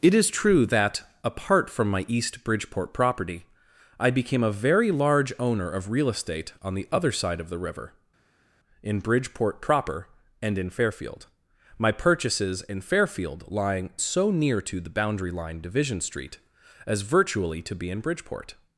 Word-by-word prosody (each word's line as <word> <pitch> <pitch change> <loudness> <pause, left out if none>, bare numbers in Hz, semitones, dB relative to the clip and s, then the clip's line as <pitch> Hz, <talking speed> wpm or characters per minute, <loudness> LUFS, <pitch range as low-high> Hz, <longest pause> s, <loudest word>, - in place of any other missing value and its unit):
It 180 +5 +8
is 220 -2 +7
true 195 - +5
that, 105 -2 +2 0.2
apart - - +2
from 110 -4 0
my 95 -1 -1
East 120 +1 -2
Bridgeport 105 -4 -3
property, 95 -9 -1 0.5
I 125 +3 +5
became 125 -1 +1
a 110 - +3
very 155 - +4
large 145 -5 +3
owner 115 -7 -1
of 95 +3 -6
real 135 +2 +2
estate 80 -7 -5
on 95 -1 -5
the 95 0 -5
other - - +2
side 85 -1 -1
of 85 0 -9
the 85 -2 -6
river, 90 -1 -8 0.9
in 105 -1 -2
Bridgeport 120 +4 0
proper - - 0 0.3
and 105 -2 -1
in 90 -1 -3
Fairfield, 110 -1 -3 0.5
my 110 -1 +3
purchases 110 - +1
in 100 -2 -8
Fairfield 95 - 0
lying 100 -1 -2
so 190 +3 +2
near 145 - +2
to 95 0 -6
the 85 -2 -11
boundary 105 -2 -1
line 80 -2 -8
Division 100 - -1
Street - - -6 0.5
as 105 -2 -1
virtually 100 - +2
to - - -7
be 90 0 -7
in 100 +4 -5
Bridgeport. 165 +6 -7
105 Hz, 165 wpm, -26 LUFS, 95-125 Hz, 0.9 s, It